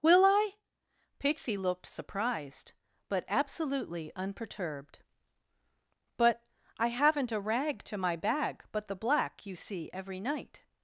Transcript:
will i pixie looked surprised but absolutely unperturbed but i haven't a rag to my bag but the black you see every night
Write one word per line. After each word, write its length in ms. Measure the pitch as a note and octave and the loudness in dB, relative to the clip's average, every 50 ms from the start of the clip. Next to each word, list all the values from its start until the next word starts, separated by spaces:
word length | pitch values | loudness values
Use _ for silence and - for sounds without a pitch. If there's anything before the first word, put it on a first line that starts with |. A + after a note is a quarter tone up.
will 240 | - D#4+ F4 F#4 F#4+ | 8 8 8 8 8
i 300 | G4 G4 G#4 G#4+ G4+ - _ _ _ _ _ _ _ _ _ _ _ _ _ | 8 6 4 2 0 -4 _ _ _ _ _ _ _ _ _ _ _ _ _
pixie 380 | - - - - - - G#3 | 0 0 0 0 -2 -4 -4
looked 300 | G3 F#3+ F#3 F3+ _ - | 0 0 0 -2 _ -8
surprised 840 | - - - C#3+ - - G3 G#3+ B3 A#3 E3 D3 C3+ - - - - _ _ _ _ _ _ _ _ | -12 -10 -10 -10 -6 -4 -2 -2 -2 -2 -4 -6 -10 -12 -16 -18 -20 _ _ _ _ _ _ _ _
but 160 | G3+ F#3 - - | -2 -2 0 2
absolutely 840 | G3 A#3+ D4+ - - - E4 C4+ C#4 C4+ A#3+ - E3+ E3+ D#3 D#3 - | 0 0 0 0 -2 -4 -2 0 0 -2 -2 -2 -4 -6 -6 -6 -6
unperturbed 840 | - F#3+ G3 G3 - A3+ - - - F#3+ D#3+ D3 C#3+ D3 _ - - _ _ _ _ _ _ _ _ _ _ _ _ _ _ _ _ _ _ _ _ _ _ _ | -6 -6 -6 -4 -6 -8 -8 -6 -4 -4 -4 -4 -6 -10 _ -20 -20 _ _ _ _ _ _ _ _ _ _ _ _ _ _ _ _ _ _ _ _ _ _ _
but 260 | - A#3 A#3 - - _ _ _ _ _ _ _ - | 4 4 4 4 2 _ _ _ _ _ _ _ -2
i 100 | A3+ A#3+ | -2 -2
haven't 440 | A#3 B3 C#4+ D4+ D#4 D4+ C4 A3+ | 0 4 4 4 4 2 -2 -2
a 80 | A#3 G#3+ | -2 -2
rag 420 | G3 G#3+ A3 B3 C#4+ D#4 C4+ G3+ - | -2 0 0 0 0 -2 -4 -6 -8
to 140 | - A3 F#3+ | -8 -4 -2
my 180 | F#3+ F3+ E3+ | 0 -2 -2
bag 480 | E3 F#3+ G#3 C4 D#4 B3+ D#3+ C3+ - - _ | 0 0 -2 0 0 -2 -2 -4 -8 -16 _
but 160 | - G#3+ G#3 - | -6 -6 -4 -4
the 80 | G3 | -8
black 480 | F3+ - A#3 C#4+ C#4 D#3+ C#3+ _ - - | -4 0 0 2 2 0 -2 _ -12 -10
you 120 | G3+ F#3 | -10 -10
see 340 | - - - G#3 F3 D#3+ - | -10 -8 -8 -6 -6 -6 -6
every 260 | - F#3 F#3 F#3+ F#3+ F#3 | -8 -8 -8 -6 -8 -4
night 440 | G3 B3 D#4 C4 - - - - _ _ _ _ | -2 -2 -2 -2 -6 -10 -18 -20 _ _ _ _